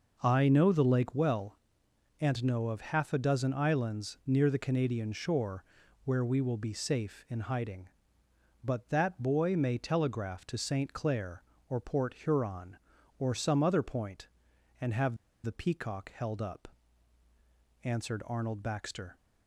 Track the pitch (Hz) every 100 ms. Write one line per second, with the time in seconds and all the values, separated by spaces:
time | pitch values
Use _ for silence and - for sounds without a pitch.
0 | _ _ 123 131 139 139 185 165 127 123
1 | 123 131 160 110 101 _ _ _ _ _
2 | _ _ 151 120 127 120 117 110 - 156
3 | 143 147 135 139 131 135 147 151 117 107
4 | 101 - - 131 143 135 - 127 127 117
5 | 110 104 - 156 104 95 _ _ _ _
6 | - 127 123 135 127 117 110 104 - 135
7 | 104 - - 117 107 127 110 92 90 _
8 | _ _ _ _ _ _ 120 123 _ 147
9 | 185 185 123 147 170 185 131 120 - 165
10 | 147 113 98 92 - 117 - 135 135 -
11 | 156 123 92 85 _ _ _ 127 - 147
12 | 127 - - 147 110 92 90 101 _ _
13 | _ _ 131 120 - 143 156 185 - 123
14 | 104 92 - _ _ _ _ _ 123 110
15 | 135 117 _ _ 117 - 175 165 117 98
16 | - - 117 107 104 85 - _ _ _
17 | _ _ _ _ _ _ _ _ 127 117
18 | - 110 - 117 113 107 113 104 - -
19 | 92 - _ _